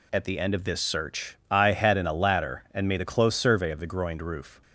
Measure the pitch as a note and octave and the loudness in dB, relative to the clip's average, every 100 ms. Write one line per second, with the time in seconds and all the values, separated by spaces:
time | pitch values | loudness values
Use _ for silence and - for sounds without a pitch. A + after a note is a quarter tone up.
0 | _ G2+ F#2+ F2 F#2+ G2 F#2 E2+ - D#2+ | _ -4 -4 -4 -2 -2 -4 -4 -4 -4
1 | D#2 - - - _ G2 G#2 F#2+ G#2+ G2 | -6 -10 -12 -16 _ 4 4 4 4 4
2 | E2+ D#2+ G2 F#2 D2 C2 _ G2 G2 F#2+ | 0 2 2 2 -2 -10 _ -4 -2 -2
3 | F2+ - A2+ - C3 G#2+ F2 D2+ E2 F#2 | -2 2 2 4 2 2 0 -4 -6 -6
4 | F2 D#2+ E2 D#2 - - _ | -6 -6 -8 -8 -12 -20 _